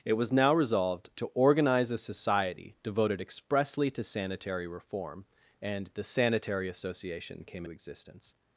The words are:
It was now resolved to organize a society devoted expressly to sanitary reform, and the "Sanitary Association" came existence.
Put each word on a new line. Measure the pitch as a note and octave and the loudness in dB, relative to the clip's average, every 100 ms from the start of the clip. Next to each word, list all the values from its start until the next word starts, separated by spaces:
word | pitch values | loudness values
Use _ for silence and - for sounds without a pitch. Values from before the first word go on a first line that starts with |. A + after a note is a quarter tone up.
It | - | 0
was | A2 A#2 | 0 4
now | C3 C3+ | 6 6
resolved | E3 B2+ G#2+ F#2 F2+ - - | 6 4 2 2 -2 -8 -10
to | A#2 | -6
organize | - C3 D3+ C#3+ B2+ A#2+ | 4 6 6 4 4 2
a | A#2 | -4
society | - G2+ - G2+ F#2+ F2 F2+ - | -6 -4 0 2 2 -4 -14 -10
devoted | - G#2 G#2+ G2 | -4 2 2 0
expressly | F#2 - _ C#3 C#3+ - C#3+ | -4 -12 _ 2 2 0 -2
to | B2+ | -2
sanitary | A2+ G#2 F#2+ F#2+ G2+ F#2 F2 | -6 -4 -4 -6 -4 -4 -4
reform, | E2+ _ G#2 E2 E2 F#2+ _ _ _ | -10 _ -8 -6 -10 -16 _ _ _
and | G2+ G2+ F#2+ | -6 -6 -6
the | - | -8
"Sanitary | G2+ - A#2+ A2 - G2 F#2 | -4 2 4 4 0 -2 -2
Association" | F2 F#2 F2+ F#2 E2 - E2 E2+ | -4 -8 -6 -8 -8 -10 -14 -12
came | F#2 E2+ | -10 -10
existence. | D#2+ - C#2 - - - _ _ | -12 -14 -14 -16 -18 -20 _ _